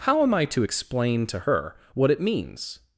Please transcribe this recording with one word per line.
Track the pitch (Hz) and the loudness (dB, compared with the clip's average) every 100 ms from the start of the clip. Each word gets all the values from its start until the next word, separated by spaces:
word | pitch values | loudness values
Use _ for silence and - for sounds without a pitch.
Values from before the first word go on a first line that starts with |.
How | - 311 | 2 2
am | 277 | 4
I | 196 | 2
to | 147 - | 0 0
explain | 104 - - 123 120 120 117 | 0 -2 -4 -2 0 0 -2
to | 92 | -4
her | 147 101 73 - - | 0 0 -2 -16 -10
what | 127 135 | 0 2
it | 147 | 4
means | 190 185 71 50 - - _ | 0 -2 -6 -12 -14 -16 _